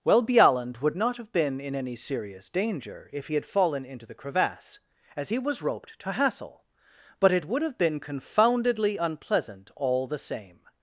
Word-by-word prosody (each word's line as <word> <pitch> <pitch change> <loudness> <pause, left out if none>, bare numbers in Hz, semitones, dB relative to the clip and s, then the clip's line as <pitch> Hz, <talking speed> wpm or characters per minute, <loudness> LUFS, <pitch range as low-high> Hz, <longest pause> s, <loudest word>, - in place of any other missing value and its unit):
Well, 240 - +6
Bjaaland 125 - +5
would 150 +3 0
not 235 +7 0
have 235 -1 -13
been 145 -6 0
in 140 0 -6
any 130 -3 -5
serious 105 -6 0
danger 185 - -4
if 145 -1 -7
he 155 - -5
had 150 - 0
fallen 165 -9 +1
into 130 -3 -13
the - - -14
crevasse, 185 - -2 0.4
as - - +1
he 235 +4 +2
was 290 +2 -2
roped - - -5
to - - -5
Hassel, - - -1 0.6
but 195 -1 +7
it 180 -4 +1
would 260 - -2
have 320 -5 -3
been 160 -5 +1
confoundedly 215 - +2
unpleasant 130 - -3
all 130 -1 0
the 150 - -4
same. 95 -9 -5
150 Hz, 185 wpm, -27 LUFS, 130-215 Hz, 0.6 s, but